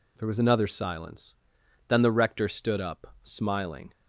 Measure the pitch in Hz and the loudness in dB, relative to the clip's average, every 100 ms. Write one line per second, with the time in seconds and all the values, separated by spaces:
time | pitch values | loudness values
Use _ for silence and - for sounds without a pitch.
0 | _ _ 110 107 120 117 104 - 95 82 | _ _ -4 2 4 4 2 -2 -6 -6
1 | 82 - - _ _ _ _ _ _ 120 | -10 -14 -18 _ _ _ _ _ _ 4
2 | 120 113 113 - 104 - 113 101 92 80 | 4 4 2 2 -4 -2 -4 -2 -4 -10
3 | - - - - 104 98 92 69 - _ | -16 -18 -14 -4 -2 -2 -4 -10 -16 _